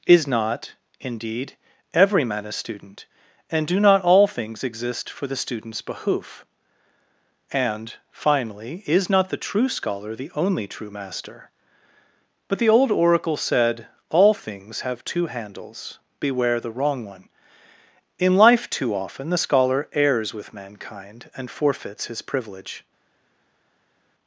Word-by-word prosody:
Is 175 -3 +8
not, 115 -4 -2 0.3
indeed, 115 +1 -6 0.4
every 195 -1 +5
man 105 -3 -4
a 105 - -9
student, 100 -3 -8 0.5
and 155 -1 0
do 180 +3 +1
not 200 -1 +7
all 185 +3 +7
things 115 - -7
exist 120 -1 -5
for 140 - -7
the 135 - -5
student's 115 -3 -5
behoof? - - -5 1.1
And, 110 +2 -2 0.2
finally, 130 - -2
is 180 +4 +2
not 190 -1 +3
the - - -3
true 235 +6 0
scholar 105 - -5
the 135 +8 -9
only 175 - 0
true 105 +1 -10
master? 100 -2 -10 1.0
But 195 - -1
the 230 - +3
old 235 +3 +6
oracle 170 -4 +3
said, 115 -3 +1 0.2
All 195 +6 +7
things 105 - -9
have 125 -2 -6
two 175 0 -1
handles: 110 -8 -10 0.2
beware 125 -4 0
the 115 0 -7
wrong 135 0 -2
one.' 95 -2 -17 0.9
In 185 +1 +3
life, 235 +3 +7
too 120 -6 -1
often, 100 - -7
the 180 - +1
scholar 135 -3 +2
errs 130 -8 +2
with 105 -1 -11
mankind 100 +2 -14
and 130 -2 -8
forfeits 140 -8 -2
his 115 -1 -7
privilege. 105 -8 -7
125 Hz, 135 wpm, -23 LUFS, 110-170 Hz, 1.1 s, Is